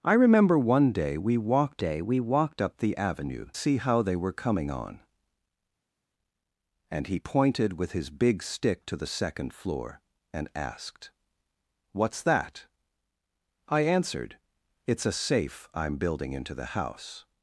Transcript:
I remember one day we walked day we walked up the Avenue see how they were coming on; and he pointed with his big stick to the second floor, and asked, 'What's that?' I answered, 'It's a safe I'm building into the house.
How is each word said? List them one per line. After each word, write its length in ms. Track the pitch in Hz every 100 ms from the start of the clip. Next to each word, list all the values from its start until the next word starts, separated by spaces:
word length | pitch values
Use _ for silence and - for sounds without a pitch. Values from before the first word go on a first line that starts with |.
I 100 | -
remember 440 | 226 247 220 196 160
one 360 | 117 131 139
day 260 | 98 73 76
we 180 | 101 120
walked 460 | 107 131 147 -
day 240 | 87 78
we 160 | 92 127
walked 420 | 117 139 156 -
up 160 | 95 _
the 180 | 110 -
Avenue 520 | 98 82 71 62 -
see 260 | - 151 135
how 260 | 127 117
they 120 | 98
were 180 | 90 92
coming 360 | - 120 101 71
on; 300 | 65 52 - _ _ _ _ _ _ _ _ _ _ _ _ _ _ _ _ _ _ _
and 160 | 78 71
he 120 | 92
pointed 600 | - 143 139 123 107 85
with 140 | 87
his 180 | 92 67
big 320 | 73 120 107
stick 420 | - - 120 90 -
to 100 | 87
the 100 | 80
second 460 | - 90 - 123
floor, 480 | - 98 71 58 - _ _ _
and 160 | 76 78 78
asked, 540 | 67 - - _ - _ _ _ _ _ _ _ _
'What's 280 | 98 110 -
that?' 420 | 170 135 - - - _ _ _ _ _ _ _ _ _ -
I 140 | 151
answered, 560 | 151 180 175 - 57 - _ _ _ _ -
'It's 180 | 117
a 80 | 110
safe 560 | - - 131 71 - -
I'm 260 | 82 78 73
building 340 | 85 76 67
into 200 | 67 65
the 220 | 67 62
house. 500 | - 64 - - - _ _